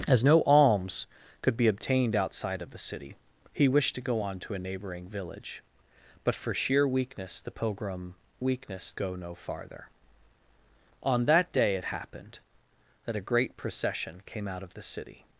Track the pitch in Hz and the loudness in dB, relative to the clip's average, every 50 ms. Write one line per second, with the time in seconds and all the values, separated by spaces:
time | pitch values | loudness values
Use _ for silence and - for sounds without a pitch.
0 | - - 135 110 117 139 156 165 - 143 143 151 147 127 107 98 92 95 - - | 4 4 4 6 8 8 6 8 8 8 8 8 8 8 6 4 0 -2 -4 -4
1 | - _ - - - - - _ - 135 113 117 120 110 101 - - - 131 131 | -4 _ -16 -20 -20 -20 -18 _ 0 0 2 4 4 4 4 2 -2 0 2 2
2 | 127 117 104 104 95 92 - - - 98 95 90 87 69 - - - - - 78 | 2 2 2 0 0 -2 -4 -6 -4 -4 -4 -6 -8 -10 -8 -6 -6 -6 -6 -8
3 | 71 69 - _ _ _ _ _ _ - _ - 147 135 127 143 135 - - 131 | -10 -14 -16 _ _ _ _ _ _ -14 _ 2 2 4 4 2 2 0 -4 -4
4 | 123 131 120 110 104 98 95 92 - - 104 95 92 95 95 95 101 95 90 87 | -4 -2 -2 -2 -2 -4 -6 -8 -6 -6 -6 -6 -4 -6 -6 -6 -6 -8 -8 -8
5 | 90 90 110 101 92 85 85 - - - - - _ _ _ _ _ _ _ _ | -10 -8 -8 -8 -6 -6 -10 -10 -12 -12 -14 -14 _ _ _ _ _ _ _ _
6 | - - - - _ 123 117 - - 120 101 - - - 135 143 147 135 127 131 | -20 -20 -20 -4 _ -2 -2 -2 -4 -4 -2 -2 0 2 4 4 4 4 2 0
7 | 127 - - - 95 - - - - 120 - - 117 110 101 - 107 98 95 90 | 0 -2 -6 -10 -8 -6 -8 -8 -8 -10 -6 -2 -2 -2 -2 -2 -6 -6 -6 -6
8 | 90 90 92 _ _ _ _ _ 127 131 131 127 - - 98 92 - - - - | -8 -10 -12 _ _ _ _ _ -2 -2 -2 -2 -4 -10 -8 -8 -8 -8 -6 -4
9 | 101 92 92 92 90 87 87 - - - 82 - - 50 50 - - - _ _ | -4 -4 -4 -6 -8 -10 -10 -10 -8 -8 -8 -8 -8 -12 -14 -16 -16 -20 _ _
10 | _ _ _ _ - _ _ _ _ _ _ _ _ _ _ _ _ _ _ _ | _ _ _ _ -20 _ _ _ _ _ _ _ _ _ _ _ _ _ _ _
11 | - 139 127 120 120 135 156 175 180 _ - 135 117 104 98 92 92 - - 82 | 0 0 2 2 4 4 4 4 4 _ 2 2 2 4 2 0 -2 -6 -8 -8
12 | - _ - - - 107 - - _ _ _ _ _ _ _ _ _ _ _ _ | -8 _ -14 -16 -16 -16 -20 -20 _ _ _ _ _ _ _ _ _ _ _ _
13 | _ - 110 104 98 - 120 120 127 - - - - - - - - 104 95 - | _ -4 -4 -4 -2 2 2 2 2 0 -6 -8 -8 -6 -4 -2 -2 -2 -2 -4
14 | - - 87 90 - - - 110 104 98 92 92 92 90 - 107 - - - - | -8 -8 -10 -14 -16 -10 -8 -6 -6 -4 -6 -6 -8 -10 -12 -8 -6 -6 -6 -6
15 | - - - - _ _ _ | -6 -10 -14 -20 _ _ _